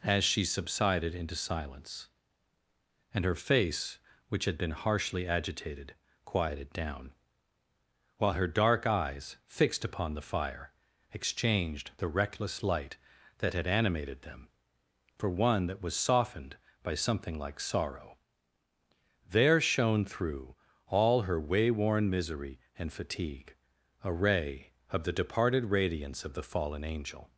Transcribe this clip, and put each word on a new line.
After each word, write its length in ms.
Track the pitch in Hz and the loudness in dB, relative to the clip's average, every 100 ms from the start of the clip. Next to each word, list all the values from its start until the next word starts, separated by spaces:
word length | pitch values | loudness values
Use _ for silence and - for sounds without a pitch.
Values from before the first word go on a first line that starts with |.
As 200 | - 101 | 4 2
she 220 | 95 - | 4 2
subsided 680 | 90 - 82 - 104 90 82 | 0 -2 -4 0 2 2 0
into 220 | 87 82 | -4 -6
silence, 720 | 82 - 82 73 67 - - - _ _ _ _ _ _ _ _ _ _ | -6 -4 -4 -4 -10 -14 -16 -16 _ _ _ _ _ _ _ _ _ _
and 100 | 101 | -2
her 120 | 90 | 0
face 640 | 87 - 139 90 - - - _ _ _ | -2 2 4 4 -2 -8 -12 _ _ _
which 160 | 101 | -2
had 120 | - 80 | -2 0
been 140 | 87 | -2
harshly 560 | 76 110 104 - 92 90 | 0 0 0 0 -4 0
agitated, 680 | 85 82 80 78 71 71 - _ _ | 0 0 -6 -8 -10 -12 -18 _ _
quieted 480 | - 92 80 71 71 | -4 0 0 -4 -8
down; 400 | - 78 67 67 _ _ _ _ _ _ _ _ _ _ _ | -6 -6 -8 -14 _ _ _ _ _ _ _ _ _ _ _
while 160 | 104 | 2
her 140 | 90 90 | 2 0
dark 400 | 92 110 117 - | 4 4 4 2
eyes, 480 | 95 73 69 - - | 0 0 -6 -12 -18
fixed 380 | _ - 143 - | _ 2 2 2
upon 320 | - - 82 | -6 -4 -4
the 60 | 76 | -4
fire, 500 | - 85 73 67 - _ _ _ _ | -4 -4 -4 -6 -16 _ _ _ _
exchanged 760 | - - - 117 104 85 73 - - | -6 -6 -2 2 2 0 -4 -10 -6
the 100 | 87 | 0
reckless 560 | 87 104 - 101 - | 2 0 -2 -6 -2
light 320 | 101 82 69 - _ - - _ | 0 0 -2 -14 _ -20 -20 _
that 140 | 98 | -2
had 140 | 87 87 | 0 0
animated 560 | 104 110 80 69 67 | 2 2 0 -4 -10
them, 240 | - 64 - _ _ _ _ _ _ - | -14 -18 -20 _ _ _ _ _ _ -4
for 120 | 104 | -2
one 380 | 87 120 107 90 | 2 4 4 0
that 160 | 98 | -2
was 140 | 87 - | -4 -2
softened 580 | - 127 117 - 69 - _ _ | 4 4 2 -6 -14 -16 _ _
by 140 | 87 | -4
something 420 | 78 - 104 - 80 | -2 0 -2 -2 -6
like 220 | 73 - | -6 -8
sorrow; 580 | - 98 76 69 - - _ _ _ _ _ _ _ _ _ _ - | -2 0 -2 -6 -16 -20 _ _ _ _ _ _ _ _ _ _ 0
there 300 | 110 139 165 | 4 6 6
shone 460 | 156 - 113 107 | 4 2 4 4
through 500 | 95 - 85 69 65 - _ _ _ | 2 -2 -4 -4 -10 -18 _ _ _
all 360 | 98 110 123 | 2 4 4
her 180 | 92 85 | 2 -2
wayworn 680 | 76 95 117 110 104 107 101 | 2 2 4 4 4 4 2
misery 480 | 92 80 73 69 67 _ - | 2 -2 -6 -8 -12 _ -8
and 160 | 85 | -6
fatigue, 640 | - 82 - 82 69 - - _ _ _ _ | -6 -8 -4 -6 -6 -16 -20 _ _ _ _
a 80 | 98 | -4
ray 580 | 85 104 95 73 65 - _ _ | 2 4 4 0 -8 -14 _ _
of 120 | 95 | -2
the 100 | 85 | 0
departed 520 | 82 - - 120 131 | -2 0 2 2 2
radiance 580 | 113 98 95 80 71 69 | 2 2 2 0 -6 -8
of 120 | 76 | -8
the 80 | 71 | -8
fallen 420 | - 87 76 73 | -4 -4 -2 -4
angel. 420 | 78 80 69 69 - | -4 -6 -8 -12 -18